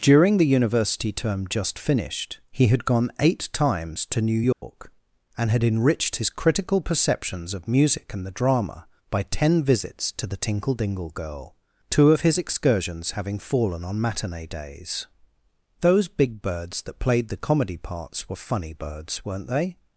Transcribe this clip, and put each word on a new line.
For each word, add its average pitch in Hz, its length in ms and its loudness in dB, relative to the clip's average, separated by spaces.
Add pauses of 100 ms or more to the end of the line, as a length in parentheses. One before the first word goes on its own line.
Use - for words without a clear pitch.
During 165 360 6
the 165 100 4
university 117 640 2
term 98 360 -4
just - 300 -4
finished - 640 -4 (100)
he - 180 2
had 113 180 2
gone 120 340 2
eight 165 340 2
times 82 540 -2
to - 140 0
New 113 200 2
York, - 540 -2 (440)
and 113 140 0
had 117 100 2
enriched 113 540 2
his - 140 -4
critical 185 500 0
perceptions 101 760 -2
of 92 140 -8
music 139 460 2
and 92 120 -6
the 95 60 -8
drama 120 560 -2 (240)
by 101 120 0
ten 160 380 2
visits - 520 0
to - 120 -8
The 98 120 -6
Tinkle 107 380 -2
Dingle 98 340 -4
Girl, 76 440 -10 (360)
two 147 240 8
of 151 80 2
his 160 160 2
excursions 92 760 -2
having 101 280 -6
fallen 95 440 -2
on 101 160 -4
matinee 92 480 -4
days. 76 600 -10 (720)
"Those 185 260 4
big 120 340 -2
birds 87 420 -6
that - 180 -12
played 120 300 2
the - 140 -8
comedy 127 340 0
parts - 520 -10
were - 200 -10
funny 85 240 -4
birds, 76 520 -10
weren't 95 240 -8
they?" 170 280 -4 (200)